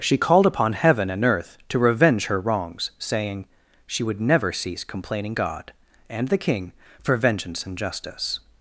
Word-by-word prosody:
She 135 - +3
called 180 +7 +6
upon 110 - +1
Heaven 105 -5 +3
and 95 +5 -3
earth 95 -9 +1
to - - 0
revenge 120 0 +5
her 100 -2 -1
wrongs; 95 -5 -3
saying, 100 -3 -4 0.4
she - - -3
would 110 -3 -3
never 155 +9 +3
cease 90 -1 -5
complaining 105 +3 -7
God, - - -4 0.4
and 115 +3 -4
the 195 - +1
King, 95 - -3 0.3
for 130 - +2
vengeance 105 -9 -1
and 95 -2 -10
justice. - - -5
110 Hz, 165 wpm, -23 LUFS, 95-125 Hz, 0.4 s, called